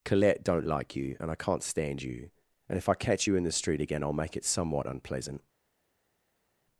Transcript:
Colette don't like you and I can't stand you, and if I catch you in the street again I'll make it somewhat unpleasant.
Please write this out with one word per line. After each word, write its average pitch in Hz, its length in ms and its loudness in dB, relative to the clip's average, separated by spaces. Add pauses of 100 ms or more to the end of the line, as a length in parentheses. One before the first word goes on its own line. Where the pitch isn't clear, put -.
Colette 101 400 4
don't 85 220 2
like 76 300 -2
you 67 240 -2
and 80 100 -4
I 80 60 -2
can't - 280 0
stand 71 380 -2
you, 62 280 -8 (380)
and 92 100 -2
if 90 120 0
I 98 40 6
catch - 360 2
you 98 80 4
in 90 80 2
the 82 80 0
street 78 300 0
again 76 220 -2
I'll 73 100 0
make 78 240 -2
it - 80 -6
somewhat 78 420 0
unpleasant. 67 560 -6 (1400)